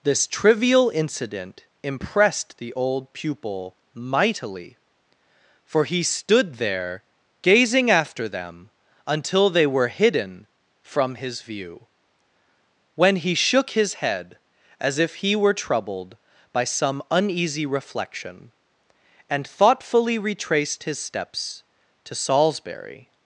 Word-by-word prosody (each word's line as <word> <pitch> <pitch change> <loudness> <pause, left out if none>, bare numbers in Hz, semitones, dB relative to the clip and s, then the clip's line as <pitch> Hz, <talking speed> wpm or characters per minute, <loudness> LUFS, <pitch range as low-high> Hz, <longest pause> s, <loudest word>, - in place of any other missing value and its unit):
This 140 -2 +3
trivial 250 +3 +5
incident 125 - -6 0.2
impressed 190 +10 0
the 120 0 -11
old 130 +1 -4
pupil 100 -11 -7 0.2
mightily, 125 - -2 0.9
for 155 -1 0
he 175 +4 -1
stood 195 - +2
there, 95 -5 -4 0.4
gazing 240 +5 +6
after 145 - +2
them, 90 0 -11 0.3
until 165 +7 +2
they 170 -3 +4
were 135 -3 +1
hidden 105 - 0 0.3
from 130 -1 -2
his 120 -1 -8
view; 100 -7 -13 1.1
when 185 +4 +5
he 180 0 -1
shook 265 +9 +3
his 215 -4 0
head, 90 0 -4 0.4
as 140 +2 -1
if 165 0 -1
he 200 +1 +2
were 205 -1 +3
troubled 100 - -5 0.3
by 125 - 0
some 140 +3 -2
uneasy 175 -4 0
reflection, 140 0 -8 0.8
and 140 -1 -2
thoughtfully 235 +1 +3
retraced 170 -10 -2
his 155 -3 -4
steps - - -6 0.4
to - - -13
Salisbury. 145 +2 -1
150 Hz, 110 wpm, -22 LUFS, 120-200 Hz, 1.1 s, gazing